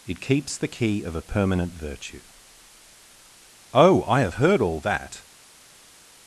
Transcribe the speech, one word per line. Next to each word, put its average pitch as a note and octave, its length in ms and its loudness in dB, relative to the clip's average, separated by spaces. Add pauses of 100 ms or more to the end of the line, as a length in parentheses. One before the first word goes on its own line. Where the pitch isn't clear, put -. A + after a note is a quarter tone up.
It - 160 -8
keeps C#3 380 -2
the D3+ 100 -6
key G#2+ 360 -2
of E2+ 120 -10
a D#2+ 60 -4
permanent F#2 540 0
virtue." D2 480 -12 (1500)
"Oh, C#3+ 300 6
I B2 160 2
have F#2 140 0
heard D3+ 280 2
all E2 200 -2
that!" - 420 -4 (1040)